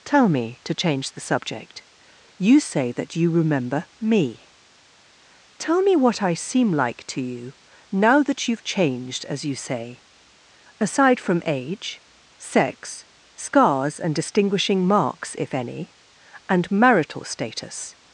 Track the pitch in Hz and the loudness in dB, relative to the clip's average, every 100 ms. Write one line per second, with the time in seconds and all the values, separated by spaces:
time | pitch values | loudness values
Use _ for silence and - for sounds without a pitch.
0 | - 285 226 139 113 123 - 165 175 135 | 2 4 4 2 -2 -8 -6 -2 0 -2
1 | 131 - - 135 - 113 - - _ _ | -6 -12 -2 -2 -2 -12 -14 -20 _ _
2 | _ _ _ _ 190 294 - 156 123 120 | _ _ _ _ 4 4 4 -2 -2 -4
3 | - 165 170 165 160 143 123 139 - _ | -6 -2 0 2 2 0 0 -4 -6 _
4 | 220 226 135 107 _ _ _ _ _ _ | 0 2 2 -4 _ _ _ _ _ _
5 | _ _ _ _ _ _ - 349 392 349 | _ _ _ _ _ _ 0 2 4 4
6 | 254 208 190 165 - 254 233 156 123 - | 4 2 -2 -2 -2 0 2 2 0 -4
7 | - - 127 123 123 - _ - _ 190 | -10 -8 -8 -8 -14 -16 _ -20 _ 2
8 | 220 285 285 262 - 226 - - 160 127 | 4 4 2 -2 -2 -4 -4 0 0 0
9 | 127 127 - 147 147 131 - 127 117 120 | -8 -10 -8 -6 -6 -8 -8 -8 -8 -16
10 | _ _ _ _ _ _ - _ 208 - | _ _ _ _ _ _ -20 _ -2 4
11 | 269 247 - 170 - 139 127 196 - - | 4 4 2 0 0 -4 -6 -10 -10 -14
12 | _ _ _ _ - 233 135 - - - | _ _ _ _ 0 2 2 -2 -16 -16
13 | - _ _ - - 285 226 135 143 - | -20 _ _ -16 0 4 4 2 -2 -4
14 | 170 151 - - 202 190 - 190 180 208 | -4 -2 -2 0 0 0 0 0 4 2
15 | 131 - - - 151 135 123 131 170 _ | 2 -4 -12 -8 -6 -4 -6 -10 -12 _
16 | _ _ - - - 185 170 196 254 208 | _ _ -20 -20 0 0 2 4 4 4
17 | 147 - - - 120 - - - - - | 2 -8 -12 -8 -8 -8 -14 -14 -16 -18
18 | _ | _